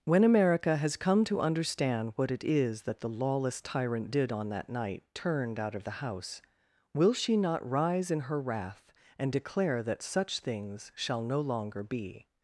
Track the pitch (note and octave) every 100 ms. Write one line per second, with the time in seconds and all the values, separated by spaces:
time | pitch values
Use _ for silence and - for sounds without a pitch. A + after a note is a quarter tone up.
0 | - F3 A3+ A3+ F#3 E3+ E3 D3+ D3+ -
1 | F#3 G3+ A3 G3+ D#3+ D#3+ D#3+ - C3+ A#2
2 | A2+ G#2 C3 B2+ - D3+ B2 G#2+ - A2
3 | A#2 A2 C3 C3+ C3 - - C#3 B2+ A#2
4 | G#2+ C#3 B2+ G#2+ G#2+ G2+ - A#2+ G#2+ F2+
5 | _ - F3+ D3+ A#2+ A2 G#2+ G#2 G#2+ G#2+
6 | C3+ F#2+ - - _ _ _ _ _ C#3+
7 | F#3 B3 - G#3+ F#3 E3 B2 C3+ E3 F3+
8 | F3+ D#3 B2+ D3 B2+ A2+ F#2 - _ _
9 | _ - C3+ C3+ - - F#3 A#2+ A2+ -
10 | - F#3+ F#3+ - - A2 G2+ G2+ - -
11 | - A#2+ A#2 C#3 D3 A#2 G#2+ G2+ G#2 B2+
12 | F#2+ - _ _